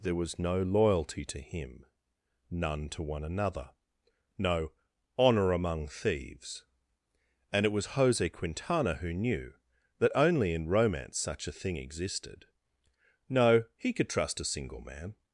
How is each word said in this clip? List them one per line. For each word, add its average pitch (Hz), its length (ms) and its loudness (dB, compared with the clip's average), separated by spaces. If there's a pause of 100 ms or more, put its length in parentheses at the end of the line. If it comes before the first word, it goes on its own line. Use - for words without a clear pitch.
There 90 140 0
was 85 240 -4
no 90 240 0
loyalty 95 600 2
to - 140 -10
him, 65 460 -10 (640)
none 76 400 -2
to - 140 -8
one 76 200 -6
another, 87 480 -4 (680)
no 85 340 0 (460)
"honour 110 340 6
among 85 360 0
thieves" - 800 -6 (840)
and 101 140 2
it 107 60 4
was 104 160 -2
José 123 440 2
Quintana 92 640 -2
who 85 180 -6
knew 87 400 -4 (460)
that 117 160 4
only 135 380 4
in 80 140 -2
romance 92 520 0
such - 280 -6
a - 40 -6
thing 90 260 -6
existed. 73 680 -8 (840)
No, 117 360 6 (100)
he 254 180 -4
could - 160 -2
trust - 320 -4
a 76 60 -4
single 65 340 -6
man. 71 360 -12 (180)